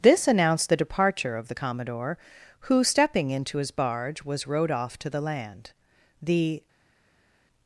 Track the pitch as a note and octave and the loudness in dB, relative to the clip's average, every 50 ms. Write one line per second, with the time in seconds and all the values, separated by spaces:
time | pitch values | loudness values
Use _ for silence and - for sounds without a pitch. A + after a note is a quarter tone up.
0 | - A3+ E4 F#4+ - D4 A#3+ G3 E3+ D#3+ E3 D#3 - - E3 D3+ D#3 - - - | 10 8 8 8 4 2 4 4 4 4 2 0 2 0 2 0 0 -4 0 2
1 | F#3+ G3 F#3+ - - B2+ A2+ A2+ A2+ A#2 A#2+ - C#3+ B2+ A#2+ B2 B2 B2 A#2+ A#2 | 2 2 2 -2 -6 -6 -6 -6 -8 -8 -8 -6 -6 -6 -6 -6 -6 -6 -6 -6
2 | A#2+ C#3 E3+ - - - - - - - _ _ - - C4 B3+ B3+ - - - | -6 -6 -8 -10 -14 -20 -20 -20 -20 -20 _ _ -2 2 2 4 4 2 2 2
3 | D4 D4+ - G3 D3 C3+ C3+ C3+ C3+ - - D3 C#3 C3+ _ - C3+ B2 A#2 A#2+ | 2 2 2 -2 -2 0 -4 -4 -6 -4 -4 -4 -6 -4 _ -4 -2 -2 -2 -4
4 | A#2+ C3+ D#3 - C#3 C#3+ C#3+ C3+ - C#3 C#3+ D3+ E3 D#3+ D3 A#2+ B2 A#2+ - - | -6 -8 -10 -10 -8 -8 -6 -6 -6 -4 -2 -2 0 -2 -2 -4 -4 -8 -10 -10
5 | - D3+ C#3 D3 D3 D#3 D3+ C#3 A2+ G#2+ G2 G2 A2 - _ _ _ _ _ _ | -10 -6 -6 -4 -4 -4 -6 -6 -8 -12 -14 -18 -20 -20 _ _ _ _ _ _
6 | _ _ _ _ D3+ D#3 F3 E3+ E3 D#3+ D#3+ D3+ _ _ _ _ _ _ _ _ | _ _ _ _ -2 0 0 2 2 0 -4 -6 _ _ _ _ _ _ _ _
7 | _ _ _ _ _ _ _ _ _ _ _ _ _ | _ _ _ _ _ _ _ _ _ _ _ _ _